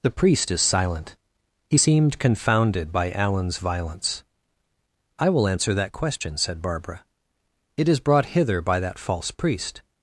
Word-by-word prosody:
The 135 - +3
priest 160 - +2
is 85 -2 0
silent: 90 -4 +1 0.5
he 150 - +4
seemed 155 -1 +5
confounded 110 - +1
by 90 +1 -2
Alan's 95 -3 -2
violence. 90 0 -4 1.0
"I 180 - +3
will 150 - +2
answer 95 +2 0
that 100 0 -2
question," 135 - -5
said 80 +2 -1
Barbara. 85 0 -7 0.7
"It 155 +2 0
is 160 -5 +4
brought 145 +1 +3
hither 155 - +2
by 90 +2 0
that 90 -1 -6
false - - -4
priest. - - -4
95 Hz, 150 wpm, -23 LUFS, 90-140 Hz, 1.0 s, seemed